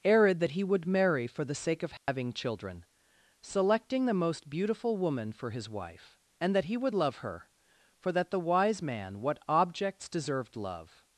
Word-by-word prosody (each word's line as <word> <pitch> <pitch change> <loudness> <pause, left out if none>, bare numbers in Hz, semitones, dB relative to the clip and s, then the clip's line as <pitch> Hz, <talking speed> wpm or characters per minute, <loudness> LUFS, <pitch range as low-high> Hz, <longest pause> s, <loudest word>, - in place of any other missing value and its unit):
Arid 200 -2 +7
that 170 -1 0
he 195 - +1
would 195 -3 +1
marry 185 -10 +4
for 130 +5 -5
the 145 - -4
sake 160 +3 -2
of 170 - -3
having 130 -4 -4
children, 100 -9 -6 0.5
selecting 220 +6 +2
the 230 - +2
most 165 -4 -1
beautiful 215 +7 -1
woman 135 - -1
for 115 +2 -8
his 115 -2 -8
wife. 90 -6 -11 0.2
And 180 +4 +1
that 195 - +4
he 230 +4 -2
would 265 +1 0
love - - +1
her; - - -10 0.5
for 185 - -2
that 180 0 +1
the 195 - +1
wise 185 +4 +3
man 105 - -6
what 145 +4 -2
objects 185 +4 +2
deserved 135 -7 -4
love. 90 -7 -10
170 Hz, 185 wpm, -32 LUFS, 125-195 Hz, 0.5 s, Arid